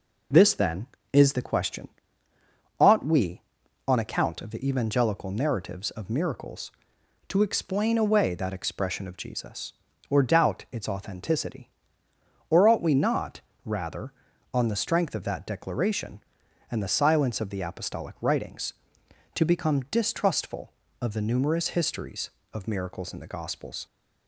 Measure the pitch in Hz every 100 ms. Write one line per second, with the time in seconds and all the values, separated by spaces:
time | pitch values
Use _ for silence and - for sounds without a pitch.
0 | _ _ _ 139 202 - 92 85 113 _
1 | _ 139 143 127 - 101 - - 85 _
2 | _ _ _ _ _ _ _ _ 165 214
3 | 151 156 90 90 _ _ _ _ - 123
4 | 107 - 135 - 107 110 135 131 110 123
5 | 117 98 95 101 151 110 - 90 - -
6 | 95 120 175 120 - - - _ _ _
7 | _ _ _ 196 208 - - 190 220 226
8 | 214 214 120 87 95 92 - - 92 -
9 | 92 87 85 82 - - - _ _ _
10 | _ 143 131 165 131 92 - 117 - 98
11 | - 92 - 156 - - - _ _ _
12 | _ _ _ _ _ 165 208 226 170 135
13 | 202 233 80 - _ _ 107 104 85 82
14 | 120 _ _ _ _ 127 117 104 - 165
15 | 170 110 98 87 - 98 - 92 202 202
16 | - 104 _ _ _ _ _ 117 98 -
17 | 151 160 131 - 101 101 85 - - 85
18 | 80 - 120 151 - - - _ _ _
19 | _ - _ - 160 175 160 143 127 233
20 | 214 - 196 - - - - _ _ _
21 | 120 104 104 123 143 165 - 175 165 -
22 | 69 - - _ _ 104 95 98 92 -
23 | 90 78 80 85 82 - - - - _
24 | _ _